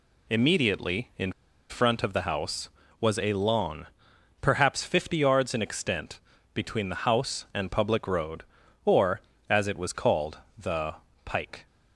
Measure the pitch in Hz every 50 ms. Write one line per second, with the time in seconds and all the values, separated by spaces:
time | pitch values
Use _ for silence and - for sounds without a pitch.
0 | _ _ _ _ _ _ 113 110 120 151 185 175 131 107 92 - - 85 90 104
1 | 123 _ _ - 98 95 - _ _ _ _ _ _ _ - - 123 120 117 113
2 | - 107 92 95 87 95 80 76 80 - - - - - _ _ _ _ _ _
3 | - 110 101 95 90 104 104 95 98 110 113 110 92 80 78 73 80 - _ _
4 | _ _ _ _ _ _ _ _ - 139 127 - 143 131 - - - - - 180
5 | - - 175 160 143 135 135 135 131 127 - 117 104 - - - - - 95 78
6 | - - - - _ _ _ _ _ _ _ 107 104 - - 113 104 92 90 -
7 | - 123 113 117 135 - - - - _ - 101 95 90 - - 107 101 110 107
8 | - - 92 85 78 78 80 78 - _ _ _ _ _ _ _ _ 208 196 127
9 | 101 90 95 - _ _ _ _ _ - 104 107 101 101 95 76 90 - - -
10 | - 123 98 78 76 78 80 - - _ _ - 98 101 85 80 78 78 - -
11 | _ _ _ _ _ - - 95 78 _ - - - _ _ _ _ _ _